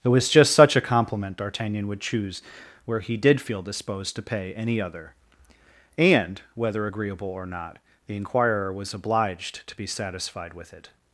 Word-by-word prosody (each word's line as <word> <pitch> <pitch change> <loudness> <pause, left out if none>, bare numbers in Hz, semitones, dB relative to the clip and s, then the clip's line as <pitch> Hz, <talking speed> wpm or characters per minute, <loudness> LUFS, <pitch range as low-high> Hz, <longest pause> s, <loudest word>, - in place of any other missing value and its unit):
It 125 - +2
was 125 0 +5
just 145 0 +8
such 150 -1 +9
a 130 - +5
compliment 110 -6 -1
D'Artagnan 105 0 -5
would 100 0 -8
choose 100 -6 -4 0.4
where 115 -1 -3
he 115 +1 -5
did 140 +4 +5
feel 115 -7 -7
disposed 95 0 -7
to - - -8
pay 100 -3 -7
any 110 0 -2
other: 90 -4 -10 0.8
and, 155 - +4
whether 110 -2 -3
agreeable 100 -2 -6
or 95 0 -9
not, 85 -2 -11 0.3
the 105 - -8
inquirer 100 -1 0
was 100 +1 -8
obliged 110 -2 -3
to - - -13
be - - -10
satisfied - - -7
with - - -18
it. - - -20
105 Hz, 175 wpm, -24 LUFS, 95-115 Hz, 0.8 s, such